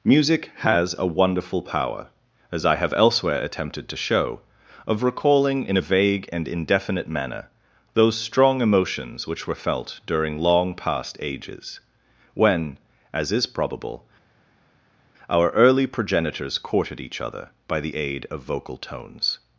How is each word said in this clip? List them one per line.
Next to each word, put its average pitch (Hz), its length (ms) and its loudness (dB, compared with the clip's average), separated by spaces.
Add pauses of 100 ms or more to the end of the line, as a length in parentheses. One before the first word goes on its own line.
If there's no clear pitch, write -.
Music 151 460 4 (120)
has 90 360 2
a 95 80 0
wonderful 90 560 0
power, 60 460 -4 (440)
as 85 140 -4
I 78 100 6
have 82 180 0
elsewhere 95 500 2
attempted 73 440 -8
to - 80 -10
show, 67 440 -2 (480)
of 110 160 0
recalling 139 600 2
in 95 140 0
a 95 140 0
vague 98 420 2
and 82 160 -2
indefinite 90 640 -2
manner, 67 400 -6 (460)
those 113 220 4
strong 131 440 2
emotions 90 680 0
which - 180 -6
were 80 140 -6
felt 65 480 -4
during 78 320 -2
long 87 340 4
past 73 460 -4
ages, 69 600 -10 (520)
when, 85 440 2 (360)
as 78 200 -2
is 120 120 0
probable, 60 600 -6 (1200)
our 85 200 4
early 131 360 6
progenitors 82 720 -2
courted 80 440 -2
each 64 180 -12
other 55 300 -8 (180)
by 80 140 -2
the 73 160 -6
aid 69 340 -4
of 76 120 -10
vocal 67 340 -6
tones. - 640 -8 (200)